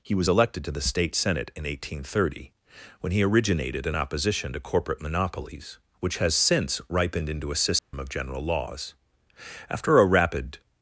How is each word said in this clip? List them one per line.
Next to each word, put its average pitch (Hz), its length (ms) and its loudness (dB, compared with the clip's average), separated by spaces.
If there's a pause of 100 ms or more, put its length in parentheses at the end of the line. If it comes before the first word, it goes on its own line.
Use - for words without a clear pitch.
He - 140 -2
was 92 140 2
elected 95 360 2
to 78 80 -6
the 71 100 -4
State 87 320 0
senate 80 420 -2
in 76 100 -10
eighteen 73 380 -8
thirty, 76 500 -2 (480)
when 87 100 -2
he 101 100 4
originated 90 640 2
an 78 120 0
opposition 76 580 -2
to 62 60 -6
corporate - 420 -2
monopolies 80 760 -4 (200)
which 90 180 -2
has 85 180 2
since - 520 2
ripened 85 400 0
into 76 220 -4
a 71 60 -4
system - 420 -2
of 67 100 -6
general 67 360 -6
laws. 76 500 -4 (760)
After - 300 4
a 104 80 10
rapid 85 540 2 (220)